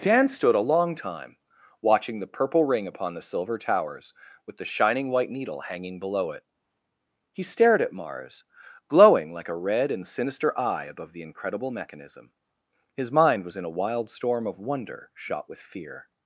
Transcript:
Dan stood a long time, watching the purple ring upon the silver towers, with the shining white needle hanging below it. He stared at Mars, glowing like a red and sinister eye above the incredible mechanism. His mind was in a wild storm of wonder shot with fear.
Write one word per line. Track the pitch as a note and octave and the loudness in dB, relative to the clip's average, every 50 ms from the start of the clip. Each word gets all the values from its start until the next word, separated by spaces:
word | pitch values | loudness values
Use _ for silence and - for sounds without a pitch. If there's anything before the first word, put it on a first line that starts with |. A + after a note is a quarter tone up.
Dan | - F#3+ A3 B3+ C4+ | 4 4 4 4 4
stood | C4+ - - - B2 A2+ | 2 2 2 4 4 4
a | G#2 G#2+ C3 | 4 4 4
long | D3+ E3+ F3 E3+ E3 | 4 2 2 0 -2
time, | - - F#2+ E2+ D#2 C2 B1 _ _ _ _ _ _ _ _ _ _ | -6 -8 -8 -8 -8 -12 -16 _ _ _ _ _ _ _ _ _ _
watching | - A2 G#2+ G#2+ - - A2+ G#2+ | 4 4 4 4 2 -4 -6 -6
the | F#2 - - | -8 -10 -2
purple | - C3+ C3+ - E3 D#3 | -2 -2 2 4 4 4
ring | C3+ B2+ A2 G2+ | 4 2 0 -2
upon | F2+ E2 - G2 F2 F2 | -6 -8 -6 -6 -6 -6
the | E2 | -8
silver | D#2+ - - F2+ F2+ G#2+ A#2 G#2 | -10 -4 -4 -4 -2 -2 -4 -4
towers, | - - G#2 F#2 D#2+ D2 C#2+ C#2+ - - - _ - - - _ _ | -2 0 0 0 0 -4 -8 -12 -16 -20 -20 _ -20 -20 -20 _ _
with | - - | -18 -12
the | _ F#2 | _ -10
shining | - - - G#2+ G#2+ A#2+ C3 C#3 C3 | -8 0 2 2 2 2 0 -2 0
white | B2+ B2+ B2+ - | 0 0 0 -2
needle | A#2 C3+ C3+ - D2+ C#2 | -6 -8 -8 -8 -8 -10
hanging | - - F#2 F2+ F2+ F#2 F#2 F2+ | -10 -10 -10 -8 -8 -10 -10 -8
below | F#2+ G2 G2+ G2 F#2 D#2+ | -6 -2 -2 -2 -2 -2
it. | D2 C#2 _ _ _ _ _ _ _ _ _ _ _ _ _ _ _ _ _ _ | -6 -10 _ _ _ _ _ _ _ _ _ _ _ _ _ _ _ _ _ _
He | _ - F3+ | _ -8 -6
stared | - - - A3+ A#3 A3 F3+ B2+ | -6 2 4 4 6 6 4 2
at | - - | -2 -4
Mars, | F#2 E2+ D2+ C2+ C2 C2 B1 - - _ _ _ - - - - - _ | -10 -10 -8 -10 -10 -12 -14 -18 -20 _ _ _ -20 -20 -20 -20 -20 _
glowing | _ C#3 E3+ G#3 G#3+ E3 G2 D#2 D#2+ | _ 8 10 10 10 10 6 2 -4
like | E2+ E2+ E2 | -10 -10 -6
a | - E2+ | -6 -6
red | E2+ F2+ G2 G#2+ A#2 C3+ C#3+ | -4 0 0 2 2 0 0
and | B2+ G2 F2+ | -2 -6 -6
sinister | - - - B2 C3+ C3 - - D3+ - - | -8 -4 -4 -2 -2 -2 0 0 0 0 0
eye | B2+ A#2 F#2 D#2 D2 | 0 0 -2 -2 -6
above | D2 D2 F2 E2 D#2+ E2+ | -10 -12 -12 -14 -12 -12
the | E2+ | -14
incredible | E2 D#2+ - - - F#2+ F#2 G#2 B2 C3+ | -14 -14 -12 -8 -6 -6 -4 -4 -6 -6
mechanism. | A#2+ G#2 E2 - - D2+ C#2+ D2 - A#1+ A#1+ _ _ _ _ _ _ _ _ _ _ _ _ _ _ | -6 -8 -10 -10 -12 -18 -16 -16 -18 -20 -20 _ _ _ _ _ _ _ _ _ _ _ _ _ _
His | - C3 A#2 | -6 -6 2
mind | C3+ D#3 E3 D#3 B2 G2+ F2 | 4 6 6 6 4 2 -2
was | F2 F2 | -6 -8
in | G2 F2+ | -6 -8
a | E2 E2 | -4 -2
wild | F2 F#2+ A2 A#2 A#2+ A2+ - | -2 -2 0 0 -2 -4 -6
storm | - - - B2 A#2+ A#2+ A2+ | -6 -4 -2 0 0 0 -2
of | G#2 F#2 | -4 -6
wonder | F#2 G2+ B2 C#3+ C3+ G#2+ D#2 C2 - - _ _ | -6 -6 -6 -6 -6 -6 -10 -12 -14 -16 _ _
shot | - - - E2+ D2+ - | -16 -8 -6 -6 -6 -6
with | - D#2+ - | -12 -16 -18
fear. | - - - G2 D#2+ C#2+ C2+ C2+ - _ _ _ _ | -18 -14 -14 -12 -12 -12 -14 -16 -18 _ _ _ _